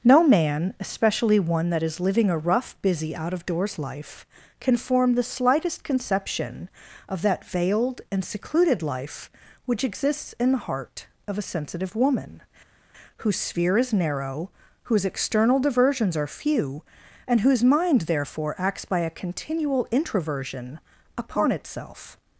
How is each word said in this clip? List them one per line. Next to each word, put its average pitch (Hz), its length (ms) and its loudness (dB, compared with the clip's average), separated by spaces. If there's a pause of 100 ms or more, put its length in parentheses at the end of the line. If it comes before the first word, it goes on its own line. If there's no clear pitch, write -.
No 277 200 8
man 165 560 4
especially 214 600 2
one 170 300 0
that 165 140 0
is 160 160 -4
living 196 300 2
a 175 80 0
rough, 175 440 0
busy, 156 340 -2
out 165 180 -4
of 180 120 -8
doors 180 320 -4
life 143 480 -10 (340)
can 247 160 2
form 254 380 2
the 240 80 2
slightest 269 640 0
conception 175 880 -4 (360)
of 170 140 -6
that 190 260 0
veiled 208 540 0 (100)
and 190 140 -2
secluded 294 560 0
life 139 480 -6 (380)
which 240 160 0
exists 269 560 -2
in 254 120 2
the 262 60 2
heart - 520 -8 (200)
of 196 100 -4
a 208 60 -4
sensitive 170 520 -6
woman, 233 460 0 (760)
whose 208 200 -2
sphere 180 400 0
is 254 160 2
narrow, 147 580 -2 (320)
whose 202 220 0
external 226 540 2
diversions 247 580 2
are 147 120 -2
few, 156 540 -2 (440)
and 240 140 2
whose 240 240 4
mind, 294 380 4
therefore, 151 540 -2
acts 190 280 -2
by 175 160 -2
a 165 100 -2
continual 277 800 -4
introversion 147 880 -2 (380)
upon 294 340 0
itself. - 720 -8 (180)